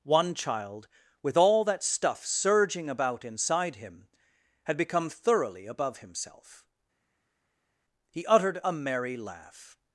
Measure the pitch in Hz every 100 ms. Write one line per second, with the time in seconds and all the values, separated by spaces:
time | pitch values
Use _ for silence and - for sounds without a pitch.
0 | 139 156 175 165 147 110 101 104 107 _
1 | _ _ 147 165 190 220 208 190 - -
2 | 160 113 - - 196 208 202 175 156 131
3 | 131 120 120 110 - 165 180 110 104 87
4 | _ _ _ _ _ _ - 156 165 170
5 | 160 - - 226 120 92 98 123 139 117
6 | 98 85 - - - - _ _ _ _
7 | _ _ _ _ _ _ _ _ _ _
8 | _ 165 175 220 190 175 185 160 139 127
9 | 123 123 104 87 - - - _ _